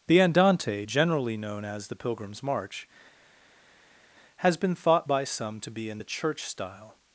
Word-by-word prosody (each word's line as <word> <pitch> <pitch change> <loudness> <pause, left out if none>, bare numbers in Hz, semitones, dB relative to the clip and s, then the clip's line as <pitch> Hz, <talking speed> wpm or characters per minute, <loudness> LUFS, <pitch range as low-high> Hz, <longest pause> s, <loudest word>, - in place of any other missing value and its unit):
"The 170 +3 +8
Andante 175 - +4
generally 135 -1 +1
known 105 0 -8
as 105 0 -8
the - - -9
'Pilgrim's 110 -3 -7
March' 140 0 -5 1.5
has 180 -3 +3
been 185 -1 0
thought 165 0 +3
by 140 -1 +1
some 110 -4 -4
to - - -7
be 110 0 -8
in 105 0 -10
the 110 - -11
church 155 -2 -4
style. 95 +4 -10
115 Hz, 160 wpm, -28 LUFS, 105-160 Hz, 1.5 s, The